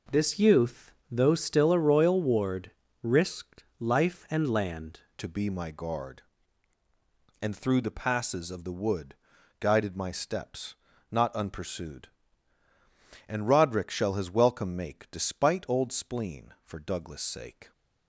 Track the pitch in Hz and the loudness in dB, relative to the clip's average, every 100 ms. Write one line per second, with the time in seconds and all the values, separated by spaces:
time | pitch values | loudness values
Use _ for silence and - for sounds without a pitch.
0 | - 143 151 - 214 160 120 - - _ | 0 0 0 4 6 6 4 -2 -20 _
1 | _ 120 131 165 - 151 151 180 151 147 | _ 2 4 4 2 2 4 4 4 4
2 | 165 185 147 113 98 92 92 _ _ _ | 4 2 2 2 0 -4 -8 _ _ _
3 | 117 135 185 - - - _ _ 117 123 | 2 2 2 -6 -16 -20 _ _ 0 2
4 | 175 175 - 156 147 110 95 80 78 - | 2 -2 -6 -2 0 0 -2 -6 -12 -16
5 | _ - 95 95 104 92 82 76 82 78 | _ -12 -8 -4 -4 -4 -8 -8 -6 -6
6 | 67 65 _ _ _ _ _ _ _ _ | -8 -14 _ _ _ _ _ _ _ _
7 | _ _ _ _ 107 98 131 131 107 - | _ _ _ _ -6 -2 2 2 0 -4
8 | 127 123 120 92 85 90 87 90 107 90 | -2 -2 -2 -6 -8 -10 -8 -4 -2 -2
9 | 69 - _ _ _ _ 104 107 104 92 | -4 -20 _ _ _ _ 2 2 2 -6
10 | 92 - - 101 - - - - _ _ | -6 -6 -6 -6 -8 -14 -16 -18 _ _
11 | _ 113 120 110 101 - 87 - 82 65 | _ 0 0 0 -4 -6 -10 -10 -10 -12
12 | - _ _ _ _ _ _ _ _ _ | -20 _ _ _ _ _ _ _ _ _
13 | _ - - 107 107 143 156 110 - - | _ -20 -8 -4 2 4 4 2 -4 -2
14 | 104 98 90 104 120 120 95 87 80 - | 0 0 -2 4 4 2 -6 -6 -8 -10
15 | - 85 - - 143 185 - 127 127 - | -16 -6 -6 2 2 2 -2 -2 -2 -4
16 | - 120 104 69 53 - _ 80 76 90 | -6 -6 -6 -10 -18 -20 _ -14 -6 -6
17 | 80 73 - - 62 _ - _ _ _ | -6 -10 -8 -8 -12 _ -20 _ _ _